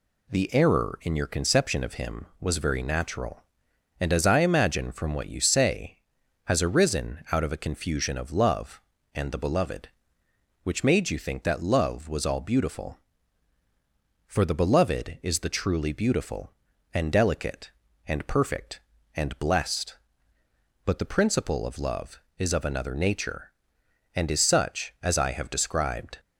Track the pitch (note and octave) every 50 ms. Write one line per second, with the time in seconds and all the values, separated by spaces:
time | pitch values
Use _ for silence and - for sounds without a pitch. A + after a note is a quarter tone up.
0 | _ _ _ _ _ _ A2+ F#2+ F#2 - - C3 E3 E3 F#2+ C2+ A1+ G1+ G1+ -
1 | - F2 D#2+ D2+ C#2+ - - C#2+ C#2 - - C3+ C#3 - - C#2+ B1+ B1 - -
2 | B1+ A1+ A1 A1+ - - _ _ - F#2 E2 D#2 D2 D2+ C2 C2 B1+ C2+ D#2 D#2+
3 | E2+ - - B1+ B1 A#1 - - _ _ _ _ _ _ _ _ _ _ _ _
4 | F#2 D#2+ F2 E2+ E2 F#2+ G#2 C#3+ E3+ F3+ F3 D#3 A#2 F2 - - B1+ B1+ - -
5 | - D#2 D2+ C#2+ A1 G1+ - - - - - C3+ C3 G2 A#1 G1+ G1+ - _ _
6 | _ _ _ _ _ _ _ _ _ - F#2 D#2+ F2 E2+ F2+ E3 G3+ E3 G2+ D2+
7 | A#1 A#1 - - - - - D#2+ D#2 D2 D#2 - - D#2+ D2 - - E2+ D#2 C#2+
8 | - - C#2 B1+ C2 C#2 D2+ F2+ A#2 A2 C#2+ G1+ G#1+ - - - _ _ _ _
9 | _ _ _ D2 C#2+ C#2 C2 C2 D2+ D2 D2+ F#2 F#2 C2+ G1+ G1+ - - _ _
10 | _ _ _ _ _ _ _ _ _ _ _ _ _ F2+ F2 - - C3 E3 G#3
11 | F3+ - D#2+ D2 - - C2+ C2 - F2 D#2+ - E2 F#2 B2 C3+ F2 B1+ A#1+ B1+
12 | D2 C#2+ D2+ D2+ D2 D#2 C2+ C#2 C2+ - A#2 C3 - D2+ - - G1+ - - _
13 | _ _ _ _ _ _ _ _ _ _ _ _ _ _ _ _ _ _ _ _
14 | _ _ _ _ _ _ - G#2+ F#2+ E2 E2 D2+ F2 F2+ A#2+ E3+ F3+ B2 D2 B1
15 | B1 - E2 - - F2+ E2 - - - - - - G2+ F2 D#2+ D2+ D#2 D2 -
16 | G#2+ B2 A#2+ - - - - G1+ G1+ - _ _ _ _ _ _ _ _ - F2+
17 | E2 D#2 - G2+ A#2 G2+ D2 - - - - _ - - _ _ _ _ _ _
18 | _ - D#2 D2+ - - - C#3 C#3 - - - - _ - - _ _ _ _
19 | _ _ _ E2 D2+ C#2 - _ D2 D2+ F2+ F2 - - - - - - - _
20 | _ _ _ _ _ _ _ _ _ _ _ _ _ _ _ _ _ - F2 -
21 | - - - - G3+ A3 - - - - D#2 B1 A1 B1 B1+ C#2 C#2+ C2 A#1 G1+
22 | - - - - _ _ _ - F#2+ E2+ F2 D#2+ C#2+ D2 C#2 C2 B1+ C2+ B1+ C#2+
23 | F2 G2 G#2 - - - - - - - _ _ _ _ _ _ _ _ _ _
24 | _ _ _ F#2 E2+ D2 D2+ D2 - - F3 D3+ C#2+ - - - - - _ _
25 | - F2 E2+ - C2+ C2+ B1 - C2+ - - C2 - - - D#2+ D2+ C2+ A#1+ A1+
26 | G#1+ - - - _ _ _